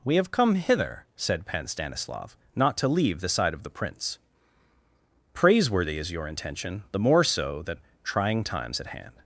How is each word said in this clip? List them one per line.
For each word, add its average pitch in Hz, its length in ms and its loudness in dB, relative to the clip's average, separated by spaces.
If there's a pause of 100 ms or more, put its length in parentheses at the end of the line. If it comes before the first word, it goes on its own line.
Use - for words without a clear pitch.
"We 143 120 2
have 185 160 2
come 240 240 4
hither," 165 500 0 (100)
said 90 300 -2
Pan 76 220 -6
Stanislav, 62 680 -8 (200)
"not 131 220 2
to 139 100 0
leave 131 340 2
the 90 80 -2
side 87 240 2
of 78 80 -12
the - 80 -12
prince." - 480 -8 (1160)
"Praiseworthy 104 680 4
is 80 120 -6
your 80 160 -6
intention, 80 640 -8
the 98 80 -2
more 147 240 6
so 73 400 -2
that 82 160 -8 (240)
trying 107 400 0
times 60 360 -6
at - 80 -10
hand." - 240 -12 (140)